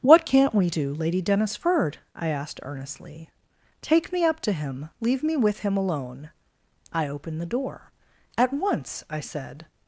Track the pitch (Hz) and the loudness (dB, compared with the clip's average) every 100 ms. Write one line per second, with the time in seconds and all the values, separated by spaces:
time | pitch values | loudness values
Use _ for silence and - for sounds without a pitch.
0 | 254 330 - 269 269 214 180 160 139 151 | 10 8 8 4 4 2 2 0 -2 -2
1 | 160 180 180 196 214 - 339 349 160 - | -2 0 0 0 0 -2 0 2 0 -4
2 | _ - 165 147 147 - - 139 135 - | _ -6 -4 -4 -6 -10 -10 -10 -10 -12
3 | - 156 160 _ _ _ _ _ - 320 | -12 -14 -18 _ _ _ _ _ 2 2
4 | 330 359 330 320 - 165 147 131 151 _ | 2 2 2 2 -2 -2 -4 -6 -10 _
5 | 226 262 311 320 214 208 208 196 190 147 | -2 0 0 2 2 2 -2 0 0 -2
6 | 127 127 151 _ _ _ _ _ - 165 | -4 -10 -16 _ _ _ _ _ -6 -4
7 | 147 143 160 160 170 240 247 - - _ | -2 -4 -6 -6 -4 -4 -4 -10 -18 _
8 | _ _ _ - 254 277 392 196 131 - | _ _ _ 0 0 2 0 0 -4 -12
9 | - 156 - 147 135 135 - _ | -8 -8 -6 -8 -8 -14 -20 _